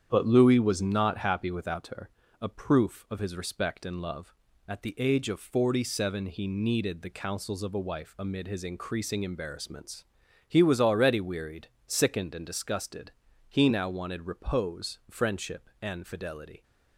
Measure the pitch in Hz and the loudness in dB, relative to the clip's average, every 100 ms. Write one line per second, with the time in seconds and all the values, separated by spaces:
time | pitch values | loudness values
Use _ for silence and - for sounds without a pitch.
0 | _ 110 107 120 127 123 107 92 95 104 | _ 2 6 8 10 8 4 2 2 2
1 | 107 - 101 92 92 87 - 85 - - | 2 0 -2 -2 -2 -6 -4 -6 -8 -14
2 | - _ _ _ 107 - - 139 104 - | -14 _ _ _ -10 -8 4 6 6 -2
3 | _ 107 101 87 87 - 95 - 92 90 | _ -6 -6 -6 -10 -4 -4 -4 -8 -6
4 | 87 71 - _ _ _ - 101 110 - | -8 -8 -12 _ _ _ -12 -8 -8 -2
5 | 131 135 127 92 - 127 123 127 120 - | 0 2 0 -6 -2 0 2 2 -2 -2
6 | 101 101 95 87 98 98 110 117 98 82 | -2 -2 -6 -4 -4 -2 0 0 -2 -6
7 | 90 - 98 98 - 95 98 101 92 82 | -12 -8 -6 -6 -6 -6 -4 -4 -6 -8
8 | 78 - 98 95 90 98 90 90 - 113 | -10 -8 -6 -6 -6 -8 -8 -10 -6 -4
9 | 104 104 98 85 78 69 - 73 - - | -2 -4 -4 -6 -10 -10 -12 -14 -14 -18
10 | _ _ _ _ _ 156 170 123 117 107 | _ _ _ _ _ 4 6 6 6 6
11 | 131 117 90 85 78 80 - _ _ - | 4 4 -2 -6 -8 -12 -18 _ _ 0
12 | 139 - 90 82 82 - - 101 - - | 0 0 -6 -8 -10 -10 -4 -6 -6 -14
13 | - _ _ _ _ - 139 110 92 92 | -16 _ _ _ _ 4 4 4 -2 -4
14 | 90 90 85 85 - 135 92 87 - - | -6 -6 -8 -8 -2 -2 -2 -6 -12 -14
15 | - - 113 95 - 85 _ _ 107 87 | -20 -2 -2 0 -8 -12 _ _ -8 -8
16 | 85 87 87 78 76 - _ _ _ | -10 -10 -8 -10 -14 -20 _ _ _